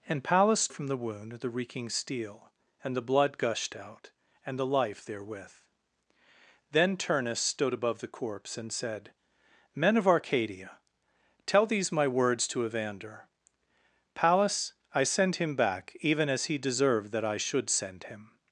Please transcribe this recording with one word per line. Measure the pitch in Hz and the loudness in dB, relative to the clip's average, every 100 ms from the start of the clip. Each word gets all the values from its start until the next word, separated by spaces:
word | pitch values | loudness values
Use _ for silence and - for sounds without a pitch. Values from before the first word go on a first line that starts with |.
| - | -4
And | 151 | -4
Pallas | - 180 208 214 - | 2 4 4 2 -2
from | - 139 | -4 -4
the | 135 | -4
wound | 117 104 110 | -4 -8 -12
the | 117 131 | -8 -6
reeking | 120 120 131 117 | -4 -6 -8 -6
steel, | - - 131 107 107 - _ _ _ | -6 -4 -6 -6 -10 -20 _ _ _
and | 135 | -4
the | 127 | -4
blood | 117 135 143 - | 2 4 4 2
gushed | 120 107 - | -2 -2 -6
out, | 110 101 113 - _ _ _ | -10 -14 -18 -20 _ _ _
and | - 131 | -8 -4
the | |
life | 131 139 117 98 | 0 2 0 -4
therewith. | - 104 101 101 90 - _ _ _ _ _ _ _ _ - _ _ | -10 -10 -10 -12 -14 -20 _ _ _ _ _ _ _ _ -20 _ _
Then | 151 185 190 | 4 4 2
Turnus | - 147 120 113 | 0 0 0 -2
stood | - - 135 | -4 0 0
above | 117 120 113 | 0 -2 -4
the | 117 | -10
corpse, | - 120 101 - - | -8 -8 -8 -10 -10
and | 113 | -8
said, | - 120 107 101 _ _ _ _ _ _ | -6 -6 -8 -12 _ _ _ _ _ _
"Men | - 170 226 | -2 2 4
of | 196 | 6
Arcadia, | 170 - 131 110 92 92 - _ _ _ _ _ _ | 4 4 0 0 -6 -14 -20 _ _ _ _ _ _
tell | - 202 | 2 4
these | 214 214 180 | 4 0 0
my | 160 139 | 2 2
words | 127 123 120 - | 4 2 2 -2
to | 131 117 | -2 -2
Evander: | 113 107 101 107 107 - _ _ _ _ _ _ _ _ | -2 -4 -8 -14 -16 -20 _ _ _ _ _ _ _ _
'Pallas | - 165 185 202 - - _ _ | 2 4 6 4 0 -6 _ _
I | 143 | 0
send | 135 - 185 - | 2 4 2 2
him | 165 | -2
back, | 131 110 92 - - | 2 2 0 -10 -4
even | 147 151 147 | 0 2 2
as | 131 | 0
he | - 147 | -2 -2
deserved | 135 123 139 113 104 | 0 2 4 4 0
that | 110 | -2
I | 107 104 | 0 -2
should | - 139 110 | 0 -2 0
send | - 98 92 | -2 -4 -10
him. | - 107 107 _ _ | -14 -16 -18 _ _